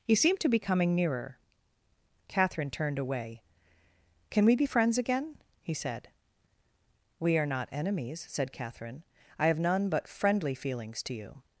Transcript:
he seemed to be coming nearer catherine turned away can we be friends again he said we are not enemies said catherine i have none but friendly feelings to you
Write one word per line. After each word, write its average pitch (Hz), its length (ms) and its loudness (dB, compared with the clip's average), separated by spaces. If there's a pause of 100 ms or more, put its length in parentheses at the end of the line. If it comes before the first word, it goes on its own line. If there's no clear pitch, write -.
he 226 120 4
seemed 359 260 4
to 302 80 2
be 233 100 4
coming 175 360 2
nearer 131 420 -2 (880)
catherine 175 440 -2
turned 147 280 -4
away 123 420 -6 (880)
can 208 160 4
we 233 100 8
be 277 100 2
friends 233 320 2
again 262 380 -2 (260)
he 165 120 -6
said 120 360 -6 (1080)
we 165 180 2
are 151 80 2
not 131 260 -4
enemies 151 580 -4
said 135 220 -4
catherine 117 520 -10 (340)
i 151 100 2
have 160 120 2
none 185 300 2
but 160 180 -2
friendly 190 480 0
feelings 117 480 -6
to - 100 -6
you 110 280 -10 (180)